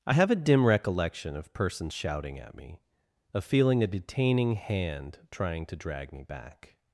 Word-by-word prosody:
I 130 - +2
have 185 - +6
a 240 - +5
dim 145 -6 +5
recollection 90 -9 +1
of 75 - -12
persons 80 -2 -4
shouting 70 -2 -6
at - - -17
me, - - -18 0.5
of 100 - -3
feeling 130 -4 +4
a - - +3
detaining 120 +6 0
hand 90 - -6
trying 80 -4 -5
to 90 - -11
drag 70 -4 -9
me 70 -1 -15
back. - - -16
95 Hz, 175 wpm, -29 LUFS, 75-125 Hz, 0.5 s, have